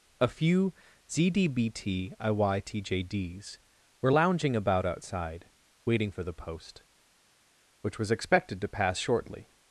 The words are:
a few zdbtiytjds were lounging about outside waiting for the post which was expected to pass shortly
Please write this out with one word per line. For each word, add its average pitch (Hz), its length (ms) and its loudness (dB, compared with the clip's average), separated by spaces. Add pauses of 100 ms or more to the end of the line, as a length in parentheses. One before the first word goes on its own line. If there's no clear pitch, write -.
(180)
a 123 80 4
few 180 460 2 (340)
zdbtiytjds 101 2500 0 (420)
were 131 120 4
lounging 156 440 4
about 95 300 2
outside 85 640 -6 (360)
waiting 110 280 0
for 92 120 -8
the 85 120 -6
post - 480 -12 (1000)
which - 180 -6
was 104 100 -2
expected 110 500 0
to 98 80 -4
pass 92 300 0
shortly - 520 -4 (200)